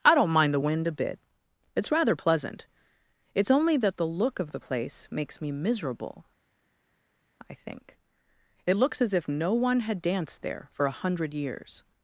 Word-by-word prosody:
"I - - +10
don't 225 - +4
mind 155 -2 +6
the 145 - +2
wind 155 +3 0
a 170 - 0
bit; - - -4 0.6
it's - - -1
rather 325 +1 +4
pleasant. 165 -4 0 0.7
It's 200 +5 +3
only 305 +3 +5
that 205 -6 +1
the 170 - 0
look 200 +11 -1
of 155 -5 -4
the - - -7
place 125 -3 -3
makes 150 +1 -5
me 150 -2 -4
miserable, 150 - -3 1.3
I - - -11
think. - - -16 0.7
It 185 +2 +4
looks 260 +4 +2
as 230 -5 +2
if 175 -3 +1
no 160 +7 -1
one 250 +1 +3
had 215 -6 -4
danced 175 -3 -2
there - - -7
for 145 - 0
a 135 -1 -2
hundred 170 -5 -2
years." 145 -4 -6
170 Hz, 180 wpm, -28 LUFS, 150-225 Hz, 1.3 s, I